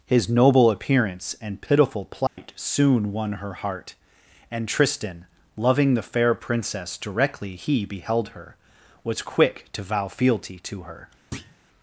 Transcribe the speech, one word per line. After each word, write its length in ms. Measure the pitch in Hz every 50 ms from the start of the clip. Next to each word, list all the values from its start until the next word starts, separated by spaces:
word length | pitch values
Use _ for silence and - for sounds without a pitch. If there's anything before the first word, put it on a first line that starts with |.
| _
His 200 | _ 131 123 98
noble 440 | 110 117 120 123 139 127 131 120 113
appearance 640 | 104 - - - 135 131 113 101 90 90 - - - _
and 200 | 107 107 101 -
pitiful 440 | - - 143 147 139 - - 107 95
plight 480 | - - - 131 - _ - - - _
soon 560 | - - - - - 143 139 131 117 104 101
won 220 | 98 110 110 104 104
her 200 | 90 98 101 92
heart, 400 | - - 101 95 92 - - - _ _ _ _ _ _ _ _ _ _ _
and 180 | 117 117 113
Tristan, 600 | 110 - - 147 139 - - 107 98 87 85 92 _ _ _ _ _ _
loving 380 | 107 110 127 127 139 143 139 127
the 80 | 117
fair 320 | 104 - - 120 120 120 113
princess 640 | - - - 120 117 104 - - 98 87 - -
directly 580 | - - 104 95 104 135 139 - - 101 98 92
he 300 | 90 - - 147 117 101
beheld 440 | - 104 92 - - 117 117 110 104
her, 280 | - 87 82 85 - _ _ _ _ _ _ _ _ _ _
was 180 | 117 113 -
quick 460 | - - - - 156 - - - - _ -
to 100 | - 101
vow 240 | 90 107 104 98
fealty 520 | 92 - - 127 131 117 101 - - 95 90
to 240 | - - 107 95 85
her. 260 | 82 82 - - _ _ _ _ _ - - - - _ _ _ _ _ _